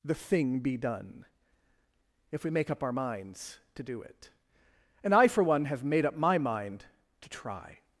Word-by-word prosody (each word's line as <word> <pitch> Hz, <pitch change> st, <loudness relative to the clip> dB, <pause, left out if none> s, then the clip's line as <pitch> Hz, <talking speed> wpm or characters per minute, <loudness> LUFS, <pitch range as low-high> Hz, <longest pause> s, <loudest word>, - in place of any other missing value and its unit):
The 160 Hz, +2 st, -2 dB
thing 145 Hz, -6 st, 0 dB
be 130 Hz, 0 st, -2 dB
done 115 Hz, -6 st, -7 dB, 1.1 s
if 150 Hz, -, -7 dB
we 165 Hz, -, -2 dB
make 160 Hz, -1 st, -1 dB
up 150 Hz, -, -4 dB
our 130 Hz, -3 st, -2 dB
minds 105 Hz, -8 st, -7 dB, 0.2 s
to -, -, -10 dB
do -, -, -9 dB
it, -, -, -21 dB, 0.7 s
and 200 Hz, -, +2 dB
I 245 Hz, +4 st, +10 dB
for 230 Hz, -4 st, +3 dB
one 150 Hz, -4 st, +2 dB
have 140 Hz, -2 st, -5 dB
made 150 Hz, +2 st, +2 dB
up 145 Hz, 0 st, -1 dB
my 170 Hz, +4 st, +3 dB
mind 105 Hz, -8 st, -4 dB, 0.4 s
to -, -, -19 dB
try. -, -, -12 dB
145 Hz, 180 wpm, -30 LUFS, 120-160 Hz, 1.1 s, I